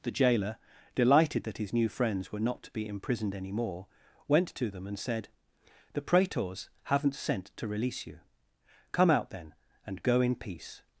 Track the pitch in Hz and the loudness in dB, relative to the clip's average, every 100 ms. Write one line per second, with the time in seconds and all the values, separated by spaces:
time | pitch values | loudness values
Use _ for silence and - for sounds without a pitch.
0 | 120 98 127 117 98 - _ - - - | -6 2 4 4 0 -8 _ -20 -8 2
1 | 123 143 156 120 - 101 101 120 113 - | 6 6 6 0 -4 -6 -2 0 0 0
2 | 117 98 92 107 113 - - 110 107 101 | 0 0 -4 -2 -2 -2 -8 -8 -6 -6
3 | - 120 104 95 95 104 113 87 98 _ | -2 -2 -2 -4 -4 -4 -4 -6 -12 _
4 | _ _ - 151 180 - 113 95 98 104 | _ _ 2 2 2 -4 -4 -4 -6 -6
5 | - 113 - _ _ _ _ - _ - | -4 -4 -6 _ _ _ _ -20 _ -8
6 | - 180 190 135 92 95 - _ - 139 | 2 2 4 -2 -4 -6 -14 _ -2 2
7 | 143 139 - 110 - - 110 104 123 - | 2 0 -4 -4 -4 -8 -4 -2 -2 -4
8 | - 78 _ _ _ _ _ _ _ - | -12 -14 _ _ _ _ _ _ _ 2
9 | 180 135 - 92 78 _ _ _ - 92 | 4 4 0 -10 -12 _ _ _ -10 -2
10 | - 123 123 123 107 85 - - _ _ | 2 4 2 0 -4 -10 -12 -18 _ _